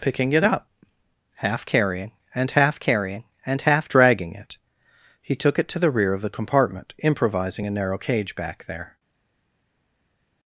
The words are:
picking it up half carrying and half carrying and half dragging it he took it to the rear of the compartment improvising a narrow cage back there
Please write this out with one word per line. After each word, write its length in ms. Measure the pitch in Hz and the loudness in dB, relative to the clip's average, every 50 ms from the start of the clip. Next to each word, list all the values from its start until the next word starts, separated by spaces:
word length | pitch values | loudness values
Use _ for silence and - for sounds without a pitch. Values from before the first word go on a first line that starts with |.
picking 320 | - 139 - - 127 131 143 | -2 -2 -2 0 -2 2 2
it 100 | 160 180 | 2 2
up 220 | 208 - - _ _ _ _ - _ _ _ _ _ _ _ _ _ _ | 2 0 -2 _ _ _ _ -20 _ _ _ _ _ _ _ _ _ _
half 280 | - - 101 110 - - | -6 -4 -4 -4 -4 -4
carrying 500 | - - 123 104 98 92 90 95 107 _ _ _ _ - | 0 2 2 2 2 -2 -6 -8 -10 _ _ _ _ -6
and 160 | 127 131 127 | -4 -4 2
half 280 | - 151 139 147 147 | 4 4 4 4 0
carrying 480 | - - - 123 107 98 95 98 110 - _ _ _ _ | -2 -2 0 0 0 0 -4 -8 -12 -14 _ _ _ _
and 160 | 131 135 135 | -6 -6 0
half 260 | - 156 147 151 - | 2 2 2 2 0
dragging 460 | - - 135 127 127 120 98 87 85 90 | 2 6 6 8 8 6 4 -2 -10 -10
it 240 | 98 - _ - _ _ _ _ _ _ _ _ _ _ _ _ _ | -14 -16 _ -20 _ _ _ _ _ _ _ _ _ _ _ _ _
he 140 | _ - 139 | _ -6 -4
took 240 | - - 143 139 | 0 0 0 2
it 100 | - - - | 2 -4 -2
to 100 | - 165 | -2 0
the 100 | 175 156 | 0 0
rear 240 | 127 117 101 95 98 | 2 2 2 2 0
of 80 | 95 | -2
the 80 | 104 104 | -4 -6
compartment 640 | - - 107 - - 139 127 98 95 92 - - - - | -6 -6 -6 2 2 2 2 2 -2 -12 -14 -18 -14 -2
improvising 680 | - 156 147 - 131 107 98 92 92 95 - - 104 | -2 -2 0 2 0 0 0 -2 -2 -2 -4 -4 -4
a 60 | 104 | -4
narrow 260 | 101 104 98 95 95 | -2 -2 -2 -2 -4
cage 380 | 98 - - 127 110 101 95 - | -4 -2 -2 -2 -2 -2 -4 -8
back 320 | - 85 80 78 _ - | -8 -8 -8 -10 _ -12
there 280 | - 87 82 85 - _ _ _ _ _ _ _ _ _ _ _ _ _ _ _ _ _ _ _ _ _ _ _ _ _ _ _ _ _ _ _ | -12 -12 -12 -12 -16 _ _ _ _ _ _ _ _ _ _ _ _ _ _ _ _ _ _ _ _ _ _ _ _ _ _ _ _ _ _ _